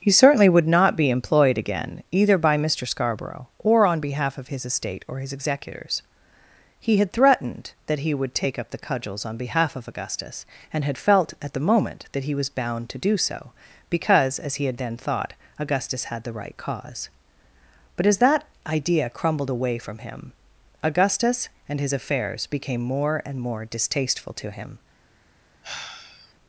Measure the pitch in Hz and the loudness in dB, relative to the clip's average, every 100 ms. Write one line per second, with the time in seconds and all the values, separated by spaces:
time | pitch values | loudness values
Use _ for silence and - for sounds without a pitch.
0 | 208 190 269 269 196 170 156 170 190 160 | 4 8 8 10 8 8 6 6 4 4
1 | 143 123 - 151 139 113 104 92 - - | 2 2 4 6 6 4 -2 -4 -4 -8
2 | - 185 202 190 156 151 151 - 127 - | -2 2 4 4 4 2 0 -2 -4 -2
3 | 120 110 - 50 127 _ 208 226 196 160 | -2 -2 -8 -10 -16 _ 2 6 4 2
4 | 147 143 139 - 147 135 131 - 104 95 | -2 -2 -2 -4 -8 -8 -4 -4 -4 -6
5 | - 135 131 139 147 139 - - - - | -8 -8 -8 -6 -4 -4 -8 -14 -8 -8
6 | _ _ _ _ _ _ _ _ - 208 | _ _ _ _ _ _ _ _ 0 2
7 | 202 - 269 - 139 - - _ - 147 | 2 4 4 4 0 -8 -14 _ -4 -2
8 | 156 143 135 - 139 127 117 - - 127 | 0 -2 -2 -2 -4 -4 -8 -10 -4 -4
9 | - 101 113 113 123 165 160 131 - - | -4 -8 -8 -6 -2 0 0 -2 -10 -10
10 | 98 - - - - - - 156 143 131 | -8 -8 -10 -14 -18 -20 -6 -2 -2 0
11 | - 202 165 - 147 135 160 226 107 - | 4 4 4 -6 -6 -2 2 2 2 -6
12 | - 139 135 143 135 - 120 117 117 127 | -8 -6 -4 -4 -4 -4 -4 -4 -6 -4
13 | 190 214 - - - _ - - _ 170 | 0 0 -2 -6 -12 _ -20 -20 _ -4
14 | - 185 135 - 143 - 139 120 120 117 | 4 4 4 -2 -6 -4 -4 -2 -6 -6
15 | - 120 - - - - 147 135 - 131 | -4 -4 -4 -10 -20 -10 -4 -2 -2 -6
16 | - 117 117 113 - - - 110 - 117 | -6 -8 -8 -8 -10 -10 -8 -8 -8 -12
17 | - _ _ _ _ _ _ _ _ - | -14 _ _ _ _ _ _ _ _ 0
18 | 190 202 254 302 - _ - 156 160 170 | 2 4 4 2 -2 _ -4 -4 0 0
19 | 120 - 165 151 135 123 123 117 - 110 | 0 -2 -2 0 -2 -2 -2 -4 -8 -12
20 | 120 113 131 - _ _ _ _ 156 156 | -12 -12 -16 -20 _ _ _ _ -2 2
21 | 196 - 233 247 - _ - 143 139 135 | 2 2 0 -2 -8 _ -6 -4 -2 -4
22 | - 139 101 98 - 143 - 120 123 135 | -2 -2 -2 -6 -6 -6 -4 -4 -2 -2
23 | 147 156 - 135 120 110 110 117 - 147 | -2 -2 -4 -6 -6 -6 -6 -6 -2 -2
24 | 131 - - - 107 98 101 107 _ _ | -2 -4 -6 -8 -10 -10 -12 -14 _ _
25 | _ _ _ _ _ _ - - - - | _ _ _ _ _ _ -14 -14 -14 -16
26 | - - _ _ | -20 -20 _ _